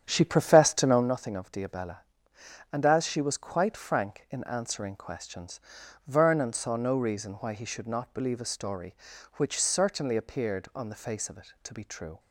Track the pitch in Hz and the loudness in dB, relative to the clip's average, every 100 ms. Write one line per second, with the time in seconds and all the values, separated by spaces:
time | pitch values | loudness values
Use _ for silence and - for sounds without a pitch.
0 | - - 160 160 - 160 151 - 135 123 | -4 2 4 4 10 10 10 4 4 6
1 | 123 127 - 98 90 101 95 92 90 85 | 4 -2 -4 -8 -8 -8 -6 -8 -10 -12
2 | _ _ _ _ - - - 143 147 160 | _ _ _ _ -20 -20 -8 2 6 6
3 | - 156 143 - - 170 202 - - 139 | 4 -2 -2 -4 -4 0 0 -2 -2 -2
4 | 101 - _ 131 - 120 117 - 101 98 | -2 -8 _ -10 -6 -6 -6 -6 -8 -10
5 | - 85 - 95 85 - - - - - | -12 -12 -12 -14 -14 -16 -20 -20 -20 -20
6 | - 139 165 160 120 - 127 117 123 131 | -2 4 6 4 0 -4 -4 -2 0 0
7 | 117 101 101 101 117 107 117 - 113 117 | 0 -2 -6 -8 -8 -8 -8 -8 -6 -6
8 | 120 - 127 120 117 - 104 95 87 _ | -6 -6 -4 -4 -6 -6 -6 -6 -10 _
9 | - - - - 147 - - - 196 - | -20 -20 -20 -4 -4 0 -2 2 0 0
10 | 139 110 - - 113 95 - - 110 107 | -2 -2 -2 -4 -2 -4 -8 -10 -10 -8
11 | - 107 - 90 - _ - - 104 - | -8 -6 -8 -10 -20 _ -14 -14 -14 -10
12 | 82 90 _ | -12 -12 _